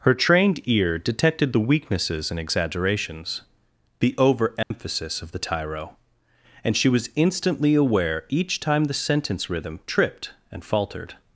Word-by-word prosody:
Her 130 - +5
trained 180 +2 +4
ear 95 -8 +2
detected 145 - +1
the 115 - +4
weaknesses 100 - 0
and 85 - -5
exaggerations, 85 +1 -2 0.6
the 120 +1 +1
overemphasis 130 -4 0
of - - -14
the - - -7
tyro, 80 -1 -6 0.7
and - - 0
she 135 - +4
was 120 -2 0
instantly 160 -3 +2
aware 100 - +2
each 180 +6 -1
time 150 0 +1
the 140 -2 -3
sentence 145 - -1
rhythm - - -7
tripped - - -1 0.2
and - - -13
faltered. 105 -2 -4
120 Hz, 135 wpm, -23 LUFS, -, 0.7 s, Her